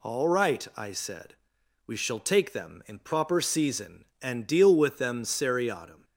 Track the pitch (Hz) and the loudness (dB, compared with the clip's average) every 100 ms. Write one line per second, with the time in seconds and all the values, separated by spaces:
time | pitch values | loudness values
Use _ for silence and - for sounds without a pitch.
0 | - 120 160 185 196 117 - - 104 92 | -8 -2 2 4 2 0 -6 -12 -10 -8
1 | - 87 - - _ _ _ _ - 113 | -8 -12 -16 -20 _ _ _ _ -10 -6
2 | - 113 - 196 - 107 82 85 - 104 | -4 -4 2 2 2 -8 -12 -18 -18 -18
3 | - 156 156 175 - 160 147 - 87 87 | -4 -2 2 0 0 0 0 -2 -10 -16
4 | _ _ 131 120 107 165 196 165 143 - | _ _ -8 -6 0 6 8 8 4 2
5 | 127 120 113 - 135 123 120 92 82 80 | -4 -2 -4 -2 0 0 -2 -6 -14 -20
6 | _ | _